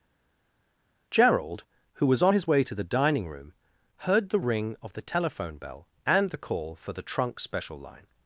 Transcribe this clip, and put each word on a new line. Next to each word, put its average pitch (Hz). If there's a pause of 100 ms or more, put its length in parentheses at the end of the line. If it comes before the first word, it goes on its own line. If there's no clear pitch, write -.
(1080)
Gerald, 90 (300)
who -
was 131
on 190
his 196
way 143
to -
the 95
dining 131
room, 71 (460)
heard 196
the 208
ring 113
of 110
the -
telephone 98
bell 71 (180)
and 185
the -
call 80
for -
the 90
trunk -
special -
line. 67 (200)